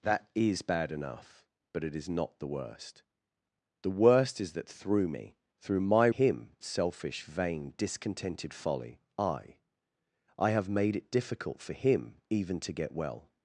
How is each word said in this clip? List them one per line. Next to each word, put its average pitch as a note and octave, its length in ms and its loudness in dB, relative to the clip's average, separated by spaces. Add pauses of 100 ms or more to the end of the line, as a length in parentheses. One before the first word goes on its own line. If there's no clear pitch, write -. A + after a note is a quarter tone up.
"That - 320 -2
is A2 260 2
bad E2 300 0
enough, C#2+ 540 -10 (280)
but D#2+ 100 -4
it D#2 120 -6
is D#2 140 -6
not E2+ 300 -4
the D2 80 -6
worst. C2+ 560 -10 (800)
The F#2+ 80 0
worst A#2+ 520 6
is E2+ 120 -4
that D#2+ 160 -6
through G2 380 2
me A#1 280 -8 (260)
through G2 200 0
my G#2+ 280 6
him, G2+ 540 0
selfish, - 640 -4
vain, D#2+ 520 -4
discontented F#2 800 -6
folly, B1 440 -4 (200)
I E2+ 400 -2 (800)
I G#2 120 2
have G2+ 200 0
made G2+ 260 0
it - 140 -8
difficult A2+ 500 -4
for - 140 -10
him E2+ 560 0
even F#2+ 300 0
to F#2 120 -8
get D#2 200 -6
well. C2+ 360 -6 (160)